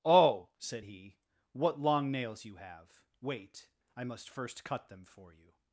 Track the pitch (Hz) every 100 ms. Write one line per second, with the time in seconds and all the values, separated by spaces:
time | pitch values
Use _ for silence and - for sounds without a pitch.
0 | 156 180 156 101 87 _ - 117 104 98
1 | 95 _ _ _ _ 127 165 147 147 147
2 | 139 135 117 107 110 98 95 82 85 _
3 | _ _ 127 123 95 - - _ _ -
4 | 123 113 - - 120 - - 107 _ 95
5 | 90 - 92 82 85 _ _